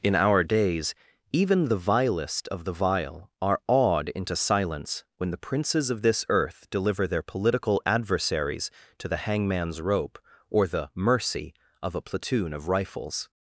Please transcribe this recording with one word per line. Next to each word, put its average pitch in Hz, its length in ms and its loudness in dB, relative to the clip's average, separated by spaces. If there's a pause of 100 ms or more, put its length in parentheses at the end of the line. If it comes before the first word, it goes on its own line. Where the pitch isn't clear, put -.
In 101 120 4
our 95 280 6
days, 87 520 0 (360)
even 185 380 2
the 107 80 2
vilest 98 720 0
of 87 180 -6
the 90 80 -2
vile 85 560 0 (120)
are 98 260 2
awed 101 420 4
into 90 260 -4
silence 87 680 0 (140)
when 92 120 -2
the 85 80 -4
princes 147 520 -2
of 113 120 -2
this 113 260 2
earth - 420 0
deliver 98 360 0
their 85 160 0
political 104 640 0
adversaries 90 880 -2 (260)
to - 100 -10
the 80 100 -2
hangman's 92 600 -2
rope 85 380 -2 (320)
or 104 160 4
the 78 300 -4
"mercy" 98 580 -2 (300)
of 90 100 -4
a 90 80 -4
platoon 98 500 -2
of 76 160 -8
rifles. 92 600 -4 (160)